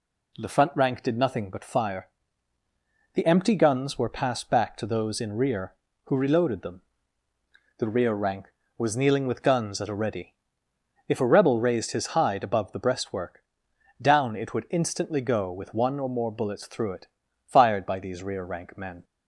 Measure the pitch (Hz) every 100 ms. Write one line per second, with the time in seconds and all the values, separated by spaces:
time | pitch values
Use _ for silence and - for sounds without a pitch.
0 | _ _ _ - 110 - 143 - 131 123
1 | 131 117 131 120 98 92 - 127 107 92
2 | - _ _ _ _ _ _ _ _ _
3 | _ - 165 180 185 190 156 131 139 -
4 | 113 - 131 117 - 127 104 - 110 113
5 | 110 107 113 107 139 104 95 _ _ _
6 | - 135 135 160 165 98 92 90 _ _
7 | _ _ _ _ _ _ _ _ 110 117
8 | 120 104 101 98 - _ _ - 113 113
9 | 139 139 135 117 143 127 104 101 101 101
10 | 110 92 - _ _ _ _ _ _ _
11 | - - 123 175 170 117 123 117 - 117
12 | - 165 135 98 101 113 101 101 123 123
13 | - 101 87 _ _ _ _ _ _ _
14 | 123 147 123 104 110 120 - 175 165 -
15 | 175 151 123 113 92 90 95 107 127 143
16 | 135 123 117 107 104 101 - - 110 90
17 | - _ _ _ _ 135 117 101 92 95
18 | 92 87 95 98 90 87 92 - 95 87
19 | _ _